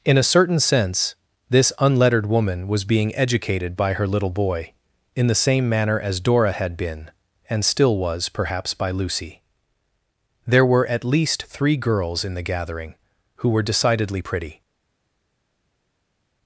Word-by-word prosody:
In 140 -3 +4
a 135 - +5
certain 175 +4 +4
sense 110 -10 +2 0.4
this 130 0 +6
unlettered 125 -5 +3
woman 100 -4 -1
was 105 -1 -2
being 110 0 0
educated 100 -9 -2
by 100 -2 0
her 105 +2 -2
little 100 -1 -2
boy 90 -4 -3 0.4
in 125 -1 +1
the 115 - +1
same 130 0 +2
manner 110 -1 0
as 100 -3 -4
Dora 115 0 +2
had 95 -3 -5
been 80 -2 -8 0.4
and 110 -2 -2
still 125 0 +3
was, 85 -2 -3
perhaps, - - -4
by 95 - -4
Lucy 90 -3 -5 1.1
There 130 +2 +6
were 125 0 +3
at 120 0 -3
least 145 +4 0
three 145 +2 -1
girls 100 - -2
in 95 -3 -7
the 90 - -7
gathering 85 -3 -7 0.4
who 120 - -1
were 110 -1 +1
decidedly 110 -2 0
pretty. 85 -3 -7
105 Hz, 150 wpm, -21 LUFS, 90-125 Hz, 1.1 s, this